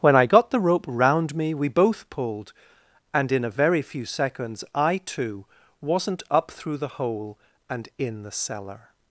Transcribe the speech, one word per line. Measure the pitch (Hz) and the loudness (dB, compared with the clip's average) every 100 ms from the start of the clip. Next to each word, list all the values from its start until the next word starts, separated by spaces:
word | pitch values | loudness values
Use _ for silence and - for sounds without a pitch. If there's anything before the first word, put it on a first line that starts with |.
When | 151 | 8
I | 135 | 6
got | 127 214 - | 8 6 6
the | 254 | 0
rope | 180 175 - | 2 0 -2
round | 120 127 160 160 | 2 4 4 0
me, | 156 156 | -2 -4
we | 151 143 | -2 0
both | 120 208 214 - | 4 4 2 -8
pulled; | - 120 107 104 _ _ _ _ _ _ | -8 -6 -8 -12 _ _ _ _ _ _
and | 151 135 | -2 0
in | 131 | 0
a | 117 | 0
very | 104 151 175 | 2 2 2
few | - 139 | -2 -8
seconds | 113 - 135 - 117 107 - | -8 -4 -4 -4 -10 -10 -8
I | 143 151 190 | -2 0 0
too | - - 117 101 - _ _ _ | -6 -6 -6 -6 -16 _ _ _
wasn't | 143 180 208 185 - | -4 -2 -2 -6 0
up | 156 - | 0 0
through | - 170 147 | -14 -10 -8
the | 139 - | -8 -6
hole | 127 110 107 104 _ _ _ | -6 -6 -10 -14 _ _ _
and | 123 110 - | -10 -10 -8
in | 131 107 | -6 -6
the | 104 | -10
cellar. | - - 107 98 101 113 _ _ | -8 -8 -8 -10 -16 _ _ _